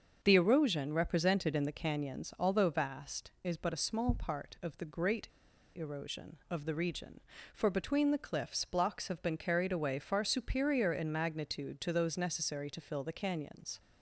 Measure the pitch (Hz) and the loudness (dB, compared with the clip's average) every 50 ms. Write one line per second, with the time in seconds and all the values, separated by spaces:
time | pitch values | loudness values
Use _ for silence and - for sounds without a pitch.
0 | _ _ - - _ 202 196 185 170 190 247 302 311 233 170 151 135 147 151 160 | _ _ -20 0 _ 8 8 8 8 8 6 6 6 4 2 0 -2 0 0 0
1 | 170 - - 170 156 185 196 190 - 160 143 147 143 143 - - - 160 151 147 | 2 2 2 4 4 4 4 4 2 0 0 2 0 0 -2 -4 -2 -2 0 0
2 | 147 139 131 139 160 - - - 180 185 196 214 196 170 147 160 143 135 135 135 | -2 -4 -6 -8 -8 -10 -4 0 0 2 4 4 2 4 2 0 -2 -2 -4 -12
3 | 143 - - - - - _ _ - 180 170 - - 170 165 147 - - - 220 | -12 -10 -10 -10 -10 -12 _ _ -4 -4 -4 -2 -2 -4 -2 -2 -4 -2 -2 0
4 | 240 247 233 - - - 151 143 - - - - - 165 - - 170 151 - - | 2 2 2 2 0 -4 -4 -6 -6 -12 -14 -8 -8 -8 -6 -6 -10 -8 -4 0
5 | 170 190 226 - - - _ _ _ - _ _ _ - _ 175 160 147 147 143 | 0 0 0 0 -4 -12 _ _ _ -20 _ _ _ -16 _ -8 -8 -6 -6 -8
6 | 143 - - - 151 - 165 - - _ 175 156 147 156 151 156 175 180 151 - | -6 -8 -10 -10 -10 -14 -16 -18 -8 _ -6 -4 -2 -2 -2 0 -2 -2 -4 -6
7 | - - - - - - - - - - - - - 208 180 190 - - 277 294 | -10 -12 -16 -18 -20 -20 -18 -18 -18 -18 -2 2 2 2 2 2 0 2 2 4
8 | 294 285 294 285 - - - 147 127 - - - - _ - 180 175 202 - - | 4 4 2 0 -2 -2 -2 -2 -2 -2 -4 -6 -6 _ 2 2 2 2 0 -6
9 | - - 180 - - 170 160 160 - - 170 175 180 185 185 165 151 139 131 147 | -6 -6 -6 -2 -2 -2 -2 -2 0 2 2 2 2 2 0 0 0 0 -2 -2
10 | - - 196 202 214 - - 262 - - - 262 277 294 285 254 220 175 156 - | -2 0 0 0 2 0 -2 -2 0 0 0 2 2 2 2 4 2 2 2 0
11 | 160 156 151 156 160 165 156 156 151 - - - 139 135 139 - - 180 160 170 | -2 -2 0 0 -2 -2 -2 -4 -6 -4 -6 -6 -6 -6 -6 -4 -4 0 2 2
12 | 170 165 - 180 180 175 - - - - 147 143 143 147 - 165 - - 156 143 | 2 2 0 -2 -2 -2 -2 -2 -4 -4 -4 -4 -6 -6 -8 -10 -8 -4 -4 -4
13 | 131 156 165 - - 190 180 160 143 - - - - - - - - - - - | -4 -4 -6 -4 -2 -2 -2 -2 -4 -6 -12 -14 -12 -12 -12 -12 -16 -20 -20 -20